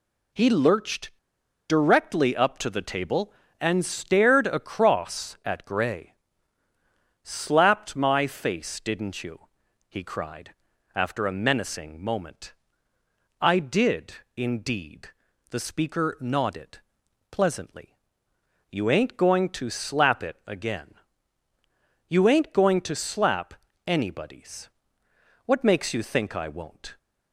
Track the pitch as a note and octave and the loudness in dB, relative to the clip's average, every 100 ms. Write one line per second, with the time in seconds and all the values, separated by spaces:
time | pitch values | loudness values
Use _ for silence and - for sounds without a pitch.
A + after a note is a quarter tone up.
0 | _ _ _ - B3 G3+ C3+ G#3+ - - | _ _ _ 2 4 6 4 4 -2 -10
1 | - _ _ _ _ _ - D#3 D3+ C4 | -12 _ _ _ _ _ 0 2 6 6
2 | - F3 C3 - B2+ - B2 G2+ F#2 F#2 | 4 0 2 2 0 0 -4 -4 -6 -6
3 | F2+ D3 G#3 _ _ _ D#3+ F3+ E3+ - | -2 -2 -4 _ _ _ 0 0 -2 -8
4 | - F#3 A3+ C4+ G#3 D#3 - - A3 G#2+ | 0 4 6 4 2 -6 -8 2 4 4
5 | E2+ - - - - F#2 - G2+ A#2 F2+ | -2 -10 -12 -10 -6 -6 -4 -2 -2 -4
6 | - _ _ _ _ _ _ _ _ _ | -12 _ _ _ _ _ _ _ _ _
7 | _ _ - - - D3+ F#3 G#3+ - C3+ | _ _ -14 -12 2 6 6 4 -4 -2
8 | C#3 C#3 C#3 - B2+ E2+ - - - G2+ | 0 2 -2 -4 -6 -4 -10 -8 -6 -4
9 | G#2 - F2 D#2+ _ _ _ _ _ G2+ | -6 -8 -12 -16 _ _ _ _ _ -12
10 | F2+ - D#2 D#2 - _ _ _ _ G2 | -8 -8 -8 -12 -20 _ _ _ _ -2
11 | F#2 - G2+ F#2+ A#2 C3+ F2 - D#2 D#2+ | -2 -2 -4 0 0 0 -4 -10 -12 -10
12 | G2+ A2+ E2 - - _ _ _ _ _ | -6 -6 -8 -16 -20 _ _ _ _ _
13 | _ _ _ _ - F#3 C3+ F3 A#3+ F2 | _ _ _ _ 0 0 0 0 0 -2
14 | - - _ - B2 A#2+ F#2+ A2 D#2 - | -8 -20 _ -6 -4 -4 -4 -6 -8 -18
15 | - _ _ _ _ B2 - - D#3 E3+ | -20 _ _ _ _ -10 -8 -4 -4 -2
16 | D#3+ - B2 C#3 A#2 F2 - - _ _ | -4 -4 -4 -2 -2 -6 -16 -20 _ _
17 | _ _ _ - F#3 - - - - _ | _ _ _ 0 0 0 -14 -18 -20 _
18 | _ _ _ _ _ _ _ G2 G#2 D#3 | _ _ _ _ _ _ _ -2 2 2
19 | B3+ - F3+ F#3 F#3 - A#2+ - - C#3+ | 0 2 4 4 0 -4 -8 -8 -6 2
20 | C#3+ A#2+ E2+ - - G2+ A2 F#2+ C#2+ _ | 2 2 -6 -12 -14 -8 -6 -8 -12 _
21 | _ _ _ _ _ _ _ _ _ _ | _ _ _ _ _ _ _ _ _ _
22 | _ F3 F3+ D#4 - - F#3+ F#3 - D#3 | _ 4 6 4 2 2 4 2 -2 -8
23 | - - G3 F#2 F2 - _ _ - E3+ | -8 0 0 0 -6 -18 _ _ -2 -2
24 | G2+ E2 D2+ C2+ - - - _ _ _ | -2 -6 -14 -16 -18 -18 -20 _ _ _
25 | _ _ _ _ - C4+ A3 F3 - A#2+ | _ _ _ _ -2 2 4 2 0 -6
26 | G#2+ C3 G#2 - D#2+ D#2 D#2 _ - - | -2 -2 -2 -6 -8 -10 -14 _ -20 -20
27 | _ _ _ | _ _ _